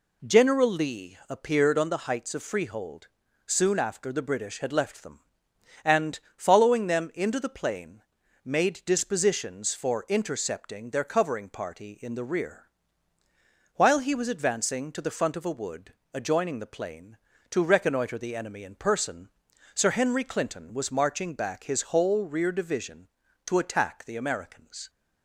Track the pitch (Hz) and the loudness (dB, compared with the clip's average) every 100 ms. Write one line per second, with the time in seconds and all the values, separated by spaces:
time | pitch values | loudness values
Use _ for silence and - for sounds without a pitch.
0 | _ _ 120 208 254 269 247 170 147 110 | _ _ 6 8 8 4 2 2 -2 -2
1 | 90 95 - 135 - 151 143 151 160 165 | -12 -20 -12 -12 0 4 6 4 0 -2
2 | - 123 - 151 - 208 143 110 87 76 | -2 -4 -4 -10 -6 -6 -4 -8 -10 -14
3 | _ _ _ _ - - 190 196 113 - | _ _ _ _ -4 0 2 2 -2 -4
4 | 131 131 135 131 104 - 131 151 135 - | -6 -4 -2 -4 -4 -6 -2 0 -2 -8
5 | - 73 _ _ _ _ _ - 156 156 | -20 -20 _ _ _ _ _ -4 2 2
6 | 156 147 _ _ - 196 233 240 190 165 | 2 -8 _ _ 6 8 8 4 2 0
7 | 165 151 202 254 262 - 139 95 82 107 | 0 -2 -2 0 -4 -4 -4 -4 -10 -20
8 | _ _ _ _ 127 147 185 175 - 180 | _ _ _ _ -4 0 0 -2 0 0
9 | - 196 196 - 104 92 107 - 135 117 | 0 2 2 2 -8 -6 -6 -2 -2 -2
10 | - 214 208 131 - 104 - 104 117 139 | 0 -2 -2 -4 -4 -6 -8 -12 -4 -4
11 | 139 226 175 113 101 - 95 - 104 104 | 0 0 2 -2 -8 -10 -10 -10 -16 -12
12 | 120 120 123 170 80 82 _ _ _ _ | -8 -8 -4 -4 -6 -10 _ _ _ _
13 | _ _ _ _ _ _ _ - 202 294 | _ _ _ _ _ _ _ 4 6 6
14 | 254 269 240 190 139 117 - 127 147 151 | 2 -2 -2 0 0 0 -4 -4 -6 -6
15 | 151 - 165 165 170 139 98 82 95 _ | -6 0 -2 0 -6 -6 -8 -10 -18 _
16 | _ 139 120 160 180 127 104 - 98 80 | _ -8 0 0 0 -8 -10 -10 -12 -12
17 | 95 110 _ _ _ 185 165 190 170 135 | -20 -20 _ _ _ 0 4 4 4 0
18 | 120 117 120 113 110 101 95 98 196 208 | -2 -4 -6 -6 -8 -10 -14 -4 0 0
19 | - 85 98 _ _ _ - - 196 214 | -2 -8 -18 _ _ _ -10 0 2 2
20 | 254 247 - 214 131 92 80 120 135 135 | 0 0 -2 -4 -4 -6 -10 -6 -2 2
21 | 143 - 185 131 104 90 - 135 - 165 | 0 0 -8 -4 -6 -6 -4 -4 2 2
22 | 180 208 185 151 175 185 170 135 - 80 | 4 2 0 -2 -2 -2 -4 -4 -6 -16
23 | 92 _ _ _ - 180 175 175 92 - | -20 _ _ _ 0 0 2 0 0 -4
24 | - 113 135 117 87 - 80 - - _ | -10 -6 -4 -4 -6 -20 _ -16 -16 _
25 | _ _ | _ _